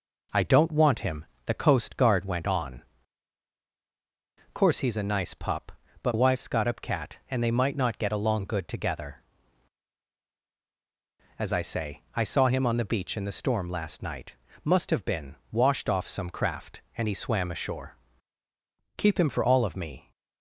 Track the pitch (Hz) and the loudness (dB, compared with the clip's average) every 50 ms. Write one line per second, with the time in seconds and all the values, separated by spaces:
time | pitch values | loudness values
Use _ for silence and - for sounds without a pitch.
0 | _ _ _ _ _ _ - 104 95 - 131 135 165 160 151 147 156 147 117 - | _ _ _ _ _ _ 0 0 4 6 6 6 6 4 4 4 4 4 4 2
1 | - 90 78 78 78 _ _ _ _ - 110 - - 160 139 123 - - - - | -2 -4 -4 -4 -8 _ _ _ _ -4 -4 2 4 4 6 6 2 -2 0 2
2 | 131 117 104 92 95 95 92 87 90 98 95 87 76 65 64 73 - _ _ _ | 4 4 4 2 0 -2 -4 -2 0 0 0 0 -2 -4 -10 -14 -18 _ _ _
3 | _ _ _ _ _ _ _ _ _ _ _ _ _ _ _ _ _ _ _ _ | _ _ _ _ _ _ _ _ _ _ _ _ _ _ _ _ _ _ _ _
4 | _ _ _ _ _ _ _ _ _ _ _ - 196 180 139 - - 123 98 110 | _ _ _ _ _ _ _ _ _ _ _ 2 4 4 4 2 0 -2 0 0
5 | 98 101 104 101 92 - - _ - - 85 78 _ - - _ _ _ _ - | 0 0 0 0 -2 -4 -6 _ -4 -4 -4 -4 _ -12 -18 _ _ _ _ -4
6 | - 127 117 107 127 127 131 - - - - 117 107 120 120 - - - 101 80 | -2 -2 2 4 4 2 2 0 -4 -2 0 0 0 0 -2 -4 -4 -4 -4 -4
7 | - - - - _ _ 135 120 117 117 117 123 127 139 - 139 131 120 110 _ | -4 -10 -14 -20 _ _ -2 0 0 2 2 2 2 0 0 0 0 0 0 _
8 | - 98 107 104 104 110 107 107 95 - 113 101 87 - - 87 101 92 82 - | -2 -2 0 0 2 0 0 0 -2 -2 -2 -2 -2 -4 -6 -4 -2 -2 -2 -4
9 | 76 69 67 - _ _ _ _ _ _ _ _ _ _ _ _ _ _ _ _ | -6 -10 -12 -14 _ _ _ _ _ _ _ _ _ _ _ _ _ _ _ _
10 | _ _ _ _ _ _ _ _ _ _ _ _ _ _ _ _ _ _ _ _ | _ _ _ _ _ _ _ _ _ _ _ _ _ _ _ _ _ _ _ _
11 | _ _ _ _ _ _ _ - 110 92 98 90 85 - - 87 78 76 73 - | _ _ _ _ _ _ _ -6 -2 -2 0 -2 -2 -2 -4 -4 -4 -6 -10 -12
12 | _ _ _ 117 113 - - 143 131 123 123 131 131 123 117 117 113 - 117 101 | _ _ _ -4 -2 0 2 4 4 4 4 2 2 0 0 0 -2 -2 -2 -4
13 | 90 - - 110 98 101 101 - - 131 123 101 87 87 90 85 80 78 - - | -2 -4 -4 -4 -4 -4 -4 -2 -2 0 0 0 -2 -4 -4 -6 -4 -6 -6 -6
14 | - 82 76 65 - - - _ _ _ - - _ 147 175 185 - - 165 120 | -6 -8 -8 -8 -12 -16 -20 _ _ _ -20 -8 _ 0 0 0 2 0 -2 -2
15 | - - 95 80 73 67 67 _ _ _ - 113 123 139 139 - - - 101 92 | 0 -2 -2 -2 -4 -10 -14 _ _ _ 0 2 2 4 2 0 0 0 0 0
16 | - - - - 90 87 - - - 90 82 71 - - - - _ _ _ - | -2 -4 -6 -4 -4 -6 -4 -2 -2 -2 -2 -6 -12 -16 -20 -20 _ _ _ -4
17 | 113 107 101 - - - 117 98 90 87 85 - - - 85 76 69 - - _ | -2 -2 -2 -4 -2 -2 -2 -2 -2 -2 -4 -6 -6 -6 -6 -8 -10 -14 -16 _
18 | _ _ _ _ _ _ _ _ _ _ _ _ _ _ _ _ _ _ _ - | _ _ _ _ _ _ _ _ _ _ _ _ _ _ _ _ _ _ _ 2
19 | - 208 - - 170 143 - 123 - 120 127 131 117 92 80 95 87 80 - - | 2 2 4 4 0 2 2 0 2 4 4 4 2 0 -2 -6 -6 -6 -8 -14
20 | - _ _ _ _ _ _ _ | -18 _ _ _ _ _ _ _